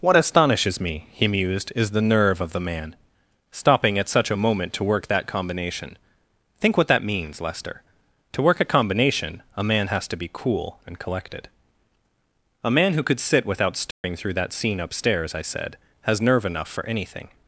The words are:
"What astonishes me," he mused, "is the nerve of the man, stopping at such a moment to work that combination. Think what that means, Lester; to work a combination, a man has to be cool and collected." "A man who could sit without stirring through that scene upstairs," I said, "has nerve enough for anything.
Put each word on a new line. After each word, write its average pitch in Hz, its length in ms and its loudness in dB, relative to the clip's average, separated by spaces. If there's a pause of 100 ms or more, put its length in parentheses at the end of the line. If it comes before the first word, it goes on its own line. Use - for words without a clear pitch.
"What 180 160 6
astonishes 135 640 4
me," 82 300 -6
he - 160 2
mused, 98 480 0
"is 110 160 0
the 107 100 0
nerve 107 400 4
of 82 120 -4
the 90 60 -2
man, 82 360 -6 (560)
stopping 117 480 2
at 98 100 -2
such - 220 2
a 104 60 0
moment 98 400 0
to 101 100 -4
work 101 220 0
that 95 200 0
combination. 90 720 -6 (640)
Think 220 160 2
what 165 100 4
that - 160 4
means, 90 380 -4
Lester; - 420 -8 (480)
to - 100 -4
work 165 200 4
a - 40 4
combination, 113 800 0 (120)
a 101 80 -4
man 104 260 0
has 101 180 -2
to 90 100 -6
be 85 140 -8
cool 82 560 -4
and 87 120 -14
collected." - 500 -8 (1120)
"A 120 80 0
man 170 220 4
who 151 100 0
could 131 160 0
sit 135 260 2
without 95 300 -2
stirring - 400 -8
through 92 200 -6
that 92 180 -4
scene 104 260 -2
upstairs," 85 560 -2
I 80 60 -6
said, - 360 -8 (260)
"has 107 180 0
nerve 120 240 2
enough 82 240 -4
for - 160 -8
anything. - 460 -8 (160)